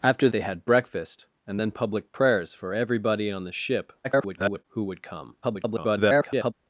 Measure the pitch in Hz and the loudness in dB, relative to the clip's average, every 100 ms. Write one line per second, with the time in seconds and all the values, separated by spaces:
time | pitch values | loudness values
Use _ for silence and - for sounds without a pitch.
0 | 131 127 135 110 95 90 - 123 120 95 | 2 4 4 2 -4 -6 4 2 2 -10
1 | 82 - - _ - 101 110 - 113 104 | -8 -14 -18 _ -8 -4 -4 -2 -4 -4
2 | - - 135 107 82 - 92 101 104 117 | -6 0 2 2 -2 -10 -6 -4 0 0
3 | 107 107 104 98 90 - - 117 - _ | 0 0 -2 -4 -8 -8 -2 -4 -4 _
4 | - 139 101 90 98 101 _ 113 101 92 | 0 0 0 -4 -2 -4 _ -4 -4 -6
5 | - 82 62 - 131 104 110 107 110 104 | -12 -14 -14 -6 -4 -4 -4 -2 0 4
6 | 104 143 - 131 95 - | 6 4 2 -2 -2 -4